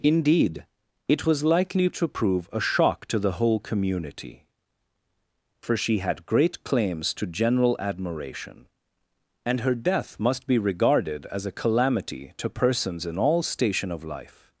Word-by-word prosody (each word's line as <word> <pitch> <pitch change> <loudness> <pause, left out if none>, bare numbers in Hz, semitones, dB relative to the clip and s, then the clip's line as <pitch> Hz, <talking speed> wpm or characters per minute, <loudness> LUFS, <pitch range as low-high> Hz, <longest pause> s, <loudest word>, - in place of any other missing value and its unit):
Indeed, 150 - +3 0.4
it 150 - +2
was 155 -2 +2
likely 180 +3 +3
to 170 - -2
prove 95 - -1
a - - -3
shock - - +2
to 110 - 0
the 100 -2 0
whole 115 +1 +2
community, 95 - -5 1.2
for 115 - 0
she 110 0 +1
had 90 -2 -4
great 150 - +2
claims 95 - 0
to 105 - -4
general 120 +6 +2
admiration, 90 -8 -7 0.8
and 125 0 0
her 130 0 +1
death 180 +11 -2
must 125 +4 0
be 130 -2 +4
regarded 85 -7 +1
as 100 0 -6
a 100 - -4
calamity 115 - -1
to - - -3
persons 120 -10 0
in 85 +2 -5
all 155 +8 +3
station 100 - -1
of 80 -2 -7
life. 80 -2 -12
110 Hz, 150 wpm, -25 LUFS, 90-130 Hz, 1.2 s, be